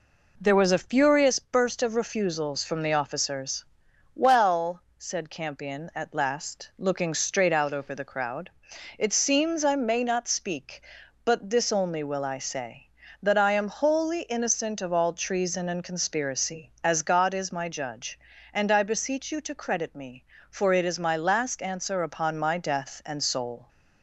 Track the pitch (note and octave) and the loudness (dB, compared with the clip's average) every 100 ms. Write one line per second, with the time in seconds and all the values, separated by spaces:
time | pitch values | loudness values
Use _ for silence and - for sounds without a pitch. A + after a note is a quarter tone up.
0 | _ _ _ - G3 G3 F#3 F3+ - B3 | _ _ _ -2 4 6 6 4 2 4
1 | D4 D4 C#4 - _ B3+ B3 - A#3+ A3+ | 6 6 4 2 _ 2 2 0 -2 -2
2 | - A3+ G3 D#3+ D3+ C#3 - D#3+ D#3 D3+ | -2 0 0 0 -4 -4 -4 -2 2 0
3 | C#3 D3 - C#3 C3+ - _ _ _ _ | 0 -4 -4 -4 -6 -10 _ _ _ _
4 | _ - C4 B3+ G3+ E3+ E3+ F3 _ _ | _ 2 6 6 6 2 0 -6 _ _
5 | - F3 D#3 - D#3 C#3+ C#3+ C#3 E3 D#3+ | -6 -6 -6 -8 -8 -6 -8 -8 -8 -10
6 | D#3 D3+ C#3 C#3+ - - - - F#3 F3+ | -6 -2 -2 -2 -10 -12 -20 -4 -2 0
7 | E3+ D#3 - G3 F3+ D#3+ D3 C#3+ C3+ C#3 | -2 -2 -2 2 4 4 0 -2 -8 -10
8 | C3+ C3+ B2 C3 F#3 _ _ - - - | -8 -6 -6 -6 -12 _ _ -18 -18 -4
9 | G#3+ - - C#4 D#4+ E4 D4 C#4 A3+ A#3+ | 0 0 2 2 2 2 2 2 0 0
10 | A#3+ A#3 - - G3+ D3 - - - - | 0 -2 -2 -6 -4 -6 -8 -20 -20 -20
11 | - _ - A#3+ G3+ A#3 A3+ G#3 F3+ D#3+ | -20 _ 0 0 2 0 2 0 0 -2
12 | C#3+ C#3+ C#3 C3+ - C3+ A#2+ - _ _ | -2 -2 -2 -4 -6 -6 -8 -14 _ _
13 | - - F#3+ G#3 G3+ G#3 G#3 - D4 D#4 | -20 -4 2 4 4 2 -2 0 2 4
14 | D#4+ E4+ - A#3 A#3 - A3 G#3+ F#3 F3 | 2 -2 -2 -2 0 -2 -2 -4 0 2
15 | E3+ E3+ - F#3+ F3+ F#3 F3 F3 F3 F3+ | 2 0 -4 -2 0 -2 -4 -4 -6 -6
16 | - D#3+ C#3 C3 - D#3+ D#3 _ E3+ D#3+ | -2 -2 -2 -2 -4 -6 -16 _ 0 0
17 | D#3 F3+ F#3 F#3+ F#3+ F3 E3+ D#3+ C3 A2+ | 2 2 2 0 -6 -6 -6 -6 -8 -8
18 | - - - - - G3+ G#3 G#3 G3+ G#3+ | -12 -14 -20 -20 -8 -2 4 4 4 -2
19 | - C4+ - D#4 D4 D4 - F#3 D#3+ C#3+ | -2 -6 -4 -8 -8 -10 -4 -4 -4 -8
20 | C3+ B2+ _ - - - G3 F#3 F3 E3+ | -14 -16 _ -20 -20 0 4 4 2 0
21 | E3 D#3+ E3+ G#3 B3+ - F#3+ F#3 - F#3+ | 0 0 2 2 0 -6 -6 -6 -4 -4
22 | D#3+ - D#3+ D#3 D#3 F3 E3 C#3 C3+ - | -4 -2 -2 0 0 0 -2 -2 -4 -14
23 | - D3 - C3 A#2+ A#2+ - _ _ _ | -10 -4 -2 -4 -6 -10 -18 _ _ _